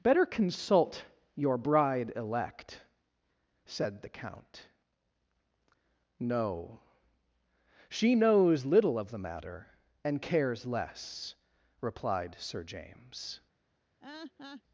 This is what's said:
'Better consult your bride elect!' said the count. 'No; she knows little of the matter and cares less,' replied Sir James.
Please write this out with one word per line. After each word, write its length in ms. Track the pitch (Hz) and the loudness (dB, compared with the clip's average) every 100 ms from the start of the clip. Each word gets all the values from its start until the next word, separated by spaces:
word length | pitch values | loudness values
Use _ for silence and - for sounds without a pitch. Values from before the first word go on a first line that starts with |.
'Better 220 | 240 320 | 4 4
consult 800 | 359 - 185 - - 190 - - - _ _ | 2 2 0 -2 4 4 4 -4 -16 _ _
your 220 | - 139 123 | -2 0 0
bride 540 | 139 151 143 131 113 | 4 4 4 0 -2
elect!' 680 | - 110 120 101 - - - _ _ _ _ _ _ _ _ | -6 -4 -4 -4 -10 -20 -20 _ _ _ _ _ _ _ _
said 360 | - - 107 104 | -16 -6 -6 -6
the 80 | - | -16
count. 580 | - 110 - _ - - _ _ _ _ _ _ _ _ _ _ _ _ _ _ _ | -12 -12 -12 _ -20 -20 _ _ _ _ _ _ _ _ _ _ _ _ _ _ _
'No; 600 | 120 120 110 85 87 113 _ _ _ _ _ _ _ _ _ _ _ | -2 0 -2 -4 -10 -16 _ _ _ _ _ _ _ _ _ _ _
she 280 | - 226 | 0 2
knows 500 | 247 220 208 180 156 | 6 6 8 8 4
little 320 | 131 190 202 113 | 6 4 6 0
of 140 | 101 | -4
the 80 | 113 | -8
matter 480 | 90 82 90 90 - _ _ _ | -8 -8 -10 -14 -16 _ _ _
and 180 | 147 143 | -4 -4
cares 440 | - 170 135 117 | 0 0 0 -4
less,' 720 | 123 120 85 - - - - - _ _ _ _ | -6 -6 -6 -10 -14 -14 -14 -16 _ _ _ _
replied 560 | 120 - 123 95 87 - | -8 -6 -2 -2 -4 -12
Sir 240 | - 101 | -10 -10
James. 760 | 82 90 - - - - - - _ _ _ _ _ _ 269 311 320 _ 277 277 _ | -10 -14 -16 -20 -20 -16 -14 -16 _ _ _ _ _ _ -18 -16 -16 _ -18 -18 _